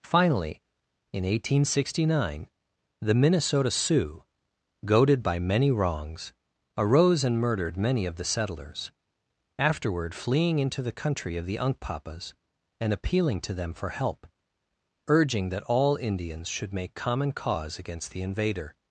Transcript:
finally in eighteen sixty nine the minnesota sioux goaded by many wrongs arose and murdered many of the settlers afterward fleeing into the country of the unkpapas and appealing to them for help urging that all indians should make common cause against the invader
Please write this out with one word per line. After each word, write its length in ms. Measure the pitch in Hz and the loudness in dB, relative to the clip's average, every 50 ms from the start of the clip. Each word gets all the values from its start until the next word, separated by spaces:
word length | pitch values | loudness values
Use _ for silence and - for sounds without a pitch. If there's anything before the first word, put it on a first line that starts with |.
finally 600 | - - - 120 180 175 139 98 82 78 - _ _ _ _ _ _ _ _ _ _ _ - | -4 2 2 4 4 4 2 2 0 -4 -6 _ _ _ _ _ _ _ _ _ _ _ -4
in 100 | 98 92 | -2 0
eighteen 400 | 92 104 110 - - 139 143 143 | 0 0 0 0 2 4 4 4
sixty 420 | - - 143 139 - - - 160 | 4 2 -2 -2 -2 -2 0 0
nine 420 | 156 160 151 113 80 73 76 - _ _ _ _ _ _ _ _ _ _ _ | 2 2 2 0 -2 -4 -8 -12 _ _ _ _ _ _ _ _ _ _ _
the 140 | 107 107 110 | 0 2 4
minnesota 580 | 120 135 156 185 165 - - - 139 135 120 | 6 6 6 4 4 2 0 0 2 2 2
sioux 520 | - - - - 170 135 85 76 76 - _ _ _ _ _ _ _ _ _ _ _ _ - | 0 -2 0 2 2 2 2 0 -6 -14 _ _ _ _ _ _ _ _ _ _ _ _ 2
goaded 400 | 98 104 113 135 139 143 127 107 | 4 6 6 8 6 4 2 2
by 160 | 92 87 87 | -2 0 0
many 320 | 90 90 98 113 139 143 | 0 2 2 4 4 4
wrongs 640 | 127 107 95 87 80 76 76 78 82 - - - _ _ _ _ _ _ _ _ _ | 4 4 2 0 0 -2 -6 -8 -10 -12 -14 -16 _ _ _ _ _ _ _ _ _
arose 460 | - 107 104 123 151 180 180 175 147 127 | -2 2 4 6 6 6 6 4 2 2
and 160 | 123 117 117 | 2 2 2
murdered 380 | 117 120 113 98 87 85 85 | 2 0 0 0 -2 -2 -2
many 280 | 95 101 123 131 113 92 | 0 0 0 2 0 0
of 100 | 90 85 | -2 -4
the 80 | 85 87 | -6 -6
settlers 680 | - - 117 110 98 87 76 71 71 - - - - _ _ _ _ _ _ _ _ _ _ _ _ _ | -4 -2 -2 -2 -4 -6 -10 -10 -12 -12 -12 -12 -14 _ _ _ _ _ _ _ _ _ _ _ _ _
afterward 560 | - 135 151 160 - - 113 90 87 82 82 - | -2 0 0 0 0 -2 -2 -2 -2 -4 -4 -8
fleeing 460 | - - 120 127 151 170 170 165 151 | -6 -2 0 0 2 2 2 2 0
into 220 | 135 135 - - | 0 0 -2 -4
the 100 | 127 120 | -6 -6
country 460 | - - - 151 143 - - 90 85 | -8 -4 -2 -2 -2 -2 -4 -4 -4
of 80 | 85 85 | -4 -4
the 120 | 90 101 | -4 -4
unkpapas 760 | - 127 135 131 _ - - 85 78 _ 78 78 85 - - - _ _ _ _ _ _ _ _ _ | -2 0 -2 -2 _ -4 -6 -6 -6 _ -10 -12 -12 -14 -16 -18 _ _ _ _ _ _ _ _ _
and 120 | 117 107 | 0 0
appealing 480 | 104 - - - 180 185 180 151 104 85 | 0 0 -2 0 0 2 2 2 0 -2
to 120 | - - 98 | -4 -6 -6
them 200 | 87 87 87 85 | -4 -4 -6 -6
for 160 | - - 92 | -6 -8 -8
help 380 | - - 135 113 - _ - - _ _ _ _ _ _ _ _ _ _ _ _ _ _ _ | -4 -2 -4 -4 -4 _ -16 -20 _ _ _ _ _ _ _ _ _ _ _ _ _ _ _
urging 420 | - 147 160 160 139 123 104 92 92 | 2 4 4 4 2 0 -2 -2 -2
that 140 | 92 101 - | -4 -6 -2
all 320 | - 120 127 139 143 143 | 0 2 2 2 2 2
indians 500 | - 127 110 101 92 90 82 78 80 85 | 0 -2 -2 -2 -2 -4 -6 -8 -8 -8
should 260 | - - - - 95 98 | -8 -8 -8 -8 -6 -4
make 200 | 92 92 92 _ | -6 -6 -6 _
common 380 | - - 123 120 131 143 143 | -6 -4 -2 -2 0 -2 -4
cause 460 | 139 - - 131 104 82 78 78 - | -4 -4 -4 -4 -4 -2 -4 -8 -10
against 340 | - - - 85 80 - - | -10 -10 -10 -10 -10 -10 -10
the 100 | - 92 | -8 -6
invader 540 | 92 95 98 107 107 107 101 90 78 73 - _ _ _ | -6 -4 -2 -2 -2 -2 -2 -4 -8 -10 -14 _ _ _